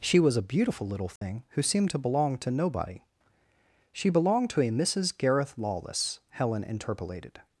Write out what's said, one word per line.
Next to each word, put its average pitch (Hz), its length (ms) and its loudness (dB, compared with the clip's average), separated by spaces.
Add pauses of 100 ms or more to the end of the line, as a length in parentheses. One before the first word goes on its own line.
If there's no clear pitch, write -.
She - 160 4
was 147 160 4
a 117 60 2
beautiful 120 460 0
little 98 200 -4
thing 101 420 -8
who - 120 -2
seemed 202 300 2
to 143 80 -2
belong 135 400 0
to - 100 -4
nobody" 123 540 -2 (880)
"She - 180 0
belonged 190 400 4
to - 120 0
a 120 100 2
Missus 175 400 0
Gareth 135 480 0
Lawless," - 720 -4
Helen 113 340 -2
interpolated. 101 800 -6 (180)